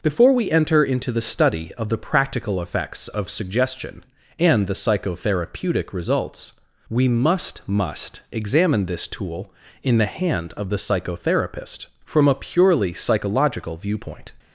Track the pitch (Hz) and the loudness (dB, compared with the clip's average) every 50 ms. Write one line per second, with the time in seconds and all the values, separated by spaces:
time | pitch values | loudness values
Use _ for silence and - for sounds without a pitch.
0 | - 160 - - 240 269 269 247 220 170 156 160 156 - 160 156 147 117 131 123 | -2 -2 4 6 6 6 6 4 0 2 2 2 2 4 2 2 2 2 0 -2
1 | - - 113 117 - - - - 160 139 98 82 82 80 - - 113 107 113 110 | -2 -2 -2 0 -2 -2 0 2 2 2 2 -2 -6 -8 -6 -6 -2 -2 -2 -4
2 | - - - 143 135 - - 120 - 110 98 90 87 - - 92 78 - - - | -2 0 0 0 0 0 -4 -6 -4 -2 -2 -2 -4 -2 -4 -4 -4 -2 -2 -2
3 | - - - 107 95 - - - 101 92 95 120 127 127 - - - - 50 - | -2 -2 -2 -4 -2 -2 -2 -2 -2 -2 0 0 0 0 -2 -4 -8 -12 -12 -16
4 | - _ _ _ _ _ _ - 165 175 135 107 98 87 95 - - 117 107 101 | -20 _ _ _ _ _ _ 2 4 4 4 4 2 2 2 2 4 4 2 2
5 | - 98 87 - - 107 98 90 85 - - - - 180 147 101 85 - - 90 | 0 -4 -4 -2 0 0 0 0 -2 -4 -6 -4 -2 0 0 0 -2 -2 -6 -4
6 | 85 104 139 131 90 - - - - - - _ _ _ _ _ _ - 113 123 | -2 0 0 0 -2 -4 -6 -6 -6 -6 -10 _ _ _ _ _ _ -4 0 2
7 | 131 127 120 117 123 156 185 180 - - - - - - 101 104 95 78 78 - | 2 2 2 2 2 2 2 2 -2 -4 -4 -8 -4 -2 0 0 0 0 -2 -6
8 | - - - - _ _ - 113 104 101 117 156 185 175 139 107 95 85 90 82 | -6 -6 -8 -14 _ _ -6 -6 -2 2 2 4 4 4 2 2 0 0 -2 -4
9 | - - - - 101 87 82 85 101 - _ _ - - - _ - 135 120 113 | -4 -6 -6 -8 -6 -6 -6 -8 -8 -10 _ _ -20 -20 -20 _ 0 2 4 4
10 | 110 101 - - 180 175 123 85 85 82 - - 104 92 101 98 - - 104 92 | 2 0 -2 -4 -2 0 0 -2 -4 -6 -8 -8 -4 -2 0 0 0 0 0 -2
11 | - - 87 - - 160 185 160 - - - - - - - - - - _ _ | -2 -4 -8 -4 -2 -2 0 0 -2 -4 -6 -8 -8 -8 -10 -10 -14 -18 _ _
12 | - - - 151 143 143 131 - - - - 175 180 190 175 127 101 87 87 - | -20 0 2 4 4 4 2 2 -6 -2 2 4 4 6 4 4 2 0 0 -2
13 | - - 113 104 - 101 101 127 147 147 - - - 82 82 85 98 104 104 110 | 0 2 2 2 0 0 0 2 0 0 -2 -4 -8 -8 -10 -6 -4 -4 -4 -4
14 | - 85 76 - - - - - _ _ | -6 -10 -12 -12 -16 -20 -20 -20 _ _